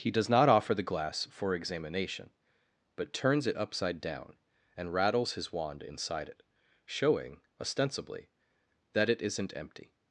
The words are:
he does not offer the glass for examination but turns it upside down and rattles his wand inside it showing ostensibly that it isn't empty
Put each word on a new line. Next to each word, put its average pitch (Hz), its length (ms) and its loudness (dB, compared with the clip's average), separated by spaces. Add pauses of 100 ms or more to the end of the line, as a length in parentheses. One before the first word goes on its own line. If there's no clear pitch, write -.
he - 80 0
does 104 180 2
not 123 220 8
offer 110 240 6
the 101 80 2
glass 78 480 -4
for 95 240 -2
examination 85 760 -6 (640)
but - 180 -6
turns 139 320 2
it 113 100 2
upside 90 460 -2
down 76 320 -8 (440)
and 87 160 -6
rattles 107 400 2
his - 180 -8
wand 76 300 -6
inside 73 480 -8
it - 160 -18 (420)
showing 80 560 0 (180)
ostensibly - 680 -4 (640)
that 107 160 4
it 117 140 0
isn't 98 340 -4
empty - 380 -14 (160)